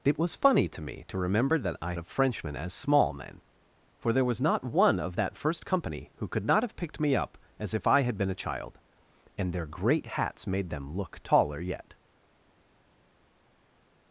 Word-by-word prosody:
It 145 - +3
was 170 +1 +2
funny 275 -2 +5
to - - -10
me 75 - -9
to - - -5
remember 110 - +2
that 90 - -3
I 90 +1 -4
of 85 - -8
Frenchmen 125 - 0
as 90 +3 -1
small 145 0 +4
men; 70 -2 -13 0.5
for 115 - 0
there 130 +2 +3
was 125 -2 0
not 150 -1 +2
one 115 -5 +4
of 90 0 -4
that - - -1
first 160 +3 -1
company 170 - -3
who - - -5
could - - -3
not 215 - +4
have 240 - -6
picked 170 -4 -7
me 150 -2 +2
up 120 - -2 0.2
as 105 -3 0
if 110 - -2
I 140 - +6
had 120 -5 -1
been 95 -1 0
a 95 - -5
child, - - -6 0.6
and 90 -3 -1
their 85 -3 -4
great 80 - 0
hats - - -2
made 95 -2 -2
them 70 -2 -7
look 95 +2 -6
taller 75 +1 +3
yet. 90 +1 -7
100 Hz, 195 wpm, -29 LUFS, 90-140 Hz, 0.6 s, I